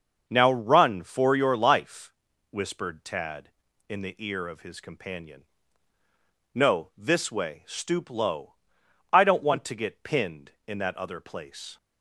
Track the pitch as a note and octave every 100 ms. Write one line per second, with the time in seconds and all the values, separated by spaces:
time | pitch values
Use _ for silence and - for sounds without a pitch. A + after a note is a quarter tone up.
0 | _ _ _ A#2+ B2+ B2+ G#2+ D#3 D3+ G2
1 | E2 - C3 C3+ C3+ A#2+ A#2 B2 - -
2 | - _ _ _ _ G#2 F#2+ - F#2 D#2
3 | - F#2+ D#2+ D2+ D2 _ _ _ _ G2+
4 | F#2+ - G#2+ F#2+ F2 D#2+ F2+ F2 - E2
5 | G2 F2+ D#2+ C2+ _ _ _ _ _ _
6 | _ _ _ _ _ A#2 C3+ F2+ - _
7 | G#2+ E3+ - G#2+ E2+ D2 - - - F3
8 | F3 A2+ G#2+ D2+ - _ _ _ _ _
9 | _ F3+ G3 F3+ D3 D3+ - A2 G#2 _
10 | - D3 F#2+ D2+ C#2 _ - G2+ F#2 F2+
11 | F2+ F2 - F2+ C#2+ - - - _ _